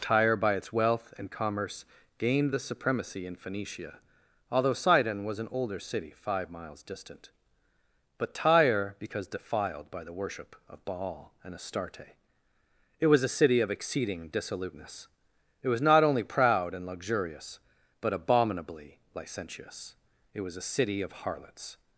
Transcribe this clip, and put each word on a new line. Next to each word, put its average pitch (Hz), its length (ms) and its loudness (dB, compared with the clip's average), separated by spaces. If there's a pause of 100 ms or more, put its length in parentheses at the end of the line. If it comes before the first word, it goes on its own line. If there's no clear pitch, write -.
Tyre, 113 340 4
by 104 200 2
its - 180 -8
wealth 113 440 2
and 98 140 -10
commerce, 104 540 -4 (320)
gained 135 360 2
the 131 80 -2
supremacy 113 680 -4
in 90 100 -8
Phoenicia, 92 640 -10 (520)
although 127 220 2
Sidon 113 520 4
was 104 140 -4
an 113 120 -6
older 113 280 -4
city, 85 320 -6
five 95 380 -4
miles 82 340 -14
distant. - 460 -14 (880)
But - 160 -6
Tyre 120 680 4
because 104 280 -6
defiled 95 640 -4
by 87 120 -8
the 82 100 -12
worship 92 420 -8 (120)
of - 180 -18
Baal 90 480 -6 (100)
and 92 120 -12
Astarte; - 600 -8 (840)
it 160 80 4
was 147 160 8
a 127 60 0
city 127 320 6
of 101 100 0
exceeding 98 580 -2
dissoluteness. 92 800 -6 (560)
It 135 60 -2
was 120 120 0
not 156 220 8
only 139 200 4
proud 107 500 4
and 90 120 -8
luxurious, 90 720 -4 (420)
but 107 120 0
abominably 85 840 0 (140)
licentious; - 840 -12 (380)
it 107 80 -6
was 90 160 -8
a 92 40 -10
city 104 400 0
of 90 100 -6
harlots. - 680 -10 (200)